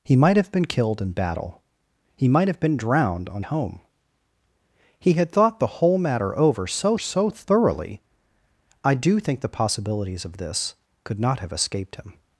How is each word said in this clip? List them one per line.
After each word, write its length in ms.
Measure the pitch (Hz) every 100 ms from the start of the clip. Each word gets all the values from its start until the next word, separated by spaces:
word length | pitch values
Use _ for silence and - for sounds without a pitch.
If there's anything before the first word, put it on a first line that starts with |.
"He 120 | -
might 220 | 131 156 202
have 140 | 185
been 140 | 185
killed 360 | 170 - 113 110
in 100 | 95
battle; 500 | 90 90 82 92 - _ _ _ _ _
he 120 | _ 131
might 200 | 147 196
have 120 | 170
been 180 | 156 139
drowned 520 | 110 143 117 87 90
on 140 | 101
home. 420 | - 156 104 87 _ _ _ _ _ _ _ _ _ _ _ _
He 140 | 185
had 180 | 165 170
thought 280 | 202 220 226
the 220 | 120 -
whole 160 | 170 185
matter 400 | 165 120 98 -
over 300 | 156 113 92
so 300 | - 196 220
so 320 | - 185 208
thoroughly, 720 | - - 208 175 73 80 104 _ _ _ _ _ _ _ _
I 100 | 139
do 260 | 135 151 214
think 220 | 202 131
the 80 | -
possibilities 760 | - 110 - 104 104 98 92 87
of 120 | 90
this 380 | 85 - - - _ _
could 160 | - 107
not 200 | 120 131
have 120 | 92
escaped 440 | 76 - 98 95 -
him. 220 | 98 90 _